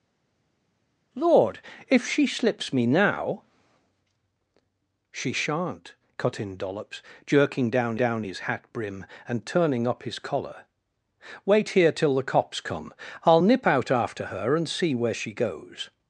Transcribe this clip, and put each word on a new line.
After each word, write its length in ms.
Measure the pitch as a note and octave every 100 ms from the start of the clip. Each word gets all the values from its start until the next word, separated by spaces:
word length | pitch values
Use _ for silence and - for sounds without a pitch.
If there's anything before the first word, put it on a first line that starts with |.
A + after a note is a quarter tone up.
| _ _ _ _ _ _ _ _ _ _ _
"Lord! 460 | B3 E4+ C4+ A2 - - - -
if 200 | B3+ -
she 180 | - C#4+
slips 460 | - A3 - -
me 140 | C3 A#2
now" 560 | D3+ G3 D2 F2+ G3+ _ _ _ _ _ _ _ _ _ _ _ _ _ _ _ _ _
"She 220 | - C3+
shan't!" 640 | G#2+ - D3+ F3 F2 - _ _ -
cut 240 | B2+ -
in 160 | G#2 F#2
Dollops, 460 | G2 G2 G#2 - - - -
jerking 420 | C#3+ C#3 - A#2
down 280 | B2 A#2+
down 280 | A2+ A#2+ A2+
his 180 | G#2 F2+
hat 240 | - A2+ _
brim 340 | A#2+ G#2 F#2+ F#2 - -
and 180 | A#2+ -
turning 400 | F3+ E3 B2 A#2+
up 160 | -
his 160 | A#2+ -
collar. 460 | - C3+ D2 - - _ _ _ _ _ - -
"Wait 260 | - G#3+ -
here 220 | F#3+ E3
till 220 | - D#3
the 80 | C3+
cops 380 | C3 D3 - -
come. 320 | - E2+ E2 - - -
I'll 180 | - E3
nip 260 | F#3 C4 F#3
out 240 | C#3 -
after 360 | C3 G2+ - G2
her 300 | F#2 G#2+ D#3+
and 120 | D#3+
see 260 | - F3
where 200 | A#2+ A#2
she 200 | G2 A2+
goes. 560 | G#2 A#2 D#2+ - - - _